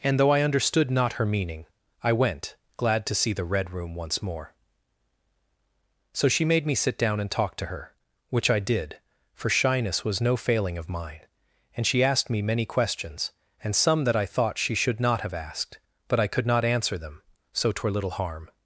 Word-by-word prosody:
And, 135 Hz, 0 st, +2 dB
though 140 Hz, +1 st, +7 dB
I 145 Hz, 0 st, +5 dB
understood 145 Hz, +1 st, +3 dB
not 125 Hz, -2 st, +2 dB
her 120 Hz, -1 st, -1 dB
meaning, 90 Hz, -6 st, -3 dB, 0.4 s
I 115 Hz, -, +3 dB
went, 115 Hz, -, 0 dB, 0.2 s
glad 110 Hz, -2 st, +1 dB
to 105 Hz, -, -1 dB
see 110 Hz, +2 st, +3 dB
the 95 Hz, -, -4 dB
Red 95 Hz, 0 st, -2 dB
Room 85 Hz, -2 st, -7 dB
once 85 Hz, -1 st, -3 dB
more. 85 Hz, -7 st, -8 dB, 1.6 s
So -, -, +3 dB
she 140 Hz, -, +3 dB
made 165 Hz, 0 st, +3 dB
me 145 Hz, -2 st, +1 dB
sit 130 Hz, -, +1 dB
down 105 Hz, -3 st, +1 dB
and 100 Hz, -1 st, -3 dB
talk -, -, -1 dB
to -, -, -5 dB
her, -, -, -10 dB, 0.4 s
which 120 Hz, -, +2 dB
I 105 Hz, -, +4 dB
did, 100 Hz, -6 st, -2 dB, 0.4 s
for -, -, -4 dB
shyness 125 Hz, -8 st, +2 dB
was 105 Hz, -4 st, -1 dB
no 120 Hz, +1 st, +2 dB
failing 110 Hz, -7 st, 0 dB
of 80 Hz, -, -11 dB
mine; 85 Hz, -3 st, -8 dB, 0.6 s
and 115 Hz, -, -1 dB
she 130 Hz, +1 st, +4 dB
asked 135 Hz, -2 st, +3 dB
me 110 Hz, -3 st, 0 dB
many 110 Hz, +2 st, 0 dB
questions, -, -, -2 dB, 0.3 s
and 105 Hz, -1 st, -2 dB
some 160 Hz, -, +5 dB
that 120 Hz, -2 st, +3 dB
I 105 Hz, -2 st, +2 dB
thought 110 Hz, +2 st, -1 dB
she -, -, 0 dB
should 115 Hz, +1 st, +1 dB
not 120 Hz, -3 st, +2 dB
have 90 Hz, -, -6 dB
asked, 80 Hz, -2 st, -6 dB, 0.3 s
but -, -, +2 dB
I -, -, +4 dB
could -, -, -2 dB
not 120 Hz, -1 st, +3 dB
answer 115 Hz, -5 st, +1 dB
them, 80 Hz, -2 st, -13 dB, 0.3 s
so -, -, +2 dB
'twere 110 Hz, -, -2 dB
little 100 Hz, -1 st, -2 dB
harm. 80 Hz, -4 st, -6 dB
110 Hz, 205 wpm, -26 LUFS, 90-125 Hz, 1.6 s, though